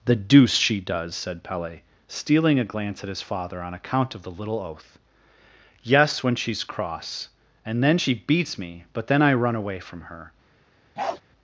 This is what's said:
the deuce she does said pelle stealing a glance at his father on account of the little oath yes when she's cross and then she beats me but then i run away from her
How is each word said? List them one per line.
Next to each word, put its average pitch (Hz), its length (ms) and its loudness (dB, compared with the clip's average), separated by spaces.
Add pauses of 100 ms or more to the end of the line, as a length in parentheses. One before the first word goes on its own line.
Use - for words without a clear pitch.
the 120 100 6
deuce 110 400 8
she - 240 0
does 85 360 -6
said 85 300 -10
pelle 85 360 -8 (280)
stealing 156 500 2
a 123 60 2
glance 104 400 -6
at 98 60 -8
his 95 120 -8
father 90 400 -8
on 90 120 -8
account 127 420 -2
of 95 60 -14
the 90 100 -12
little 104 280 -6
oath 80 380 -12 (840)
yes 139 420 4
when 123 140 2
she's - 280 -6
cross - 680 -8 (360)
and 117 180 0
then 160 140 4
she 139 180 0 (120)
beats 165 320 0
me 85 260 -12 (100)
but 113 140 -8
then 143 140 4
i 143 120 4
run 120 220 0
away 101 240 -6
from 87 220 -14
her 82 300 -18 (1120)